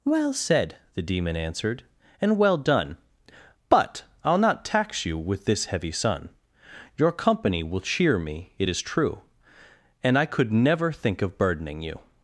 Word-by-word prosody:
"Well 295 -1 +1
said," 170 - +1 0.2
the - - -3
demon 90 -3 -3
answered, 85 +10 -4 0.4
"and 210 +2 +3
well 200 -3 +5
done, 135 - +1 0.7
But - - +4 0.2
I'll 160 +4 +4
not 220 +1 +3
tax 215 - 0
you 80 -3 -3
with 95 +4 -5
this 110 -1 +1
heavy 85 -4 -5
sun. - - -2 0.7
"Your 160 +4 +4
company 190 - +1
will 90 +4 -5
cheer 155 - +2
me, 80 +1 -8
it 95 -1 0
is 90 - 0
true, - - -2 0.8
And 130 +1 +4
I 145 - +4
could 140 -7 -1
never 160 +9 +3
think 115 - -3
of 95 -4 -3
burdening 80 -6 -2
you." 80 -1 -9
110 Hz, 160 wpm, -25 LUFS, -, 0.8 s, well